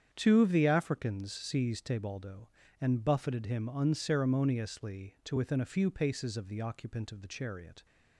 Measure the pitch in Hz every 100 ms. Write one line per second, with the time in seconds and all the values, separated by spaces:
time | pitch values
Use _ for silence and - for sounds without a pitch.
0 | _ - 226 220 214 175 147 160 - 151
1 | 117 98 101 - - 139 123 110 - 117
2 | 101 98 98 95 110 _ _ _ 131 123
3 | 107 143 - 123 110 120 113 139 143 151
4 | - 147 131 131 139 120 110 - 110 98
5 | 98 _ - 131 127 135 123 - 190 -
6 | 143 131 127 110 98 104 113 - 113 117
7 | 107 104 98 - 127 95 85 - _ _
8 | _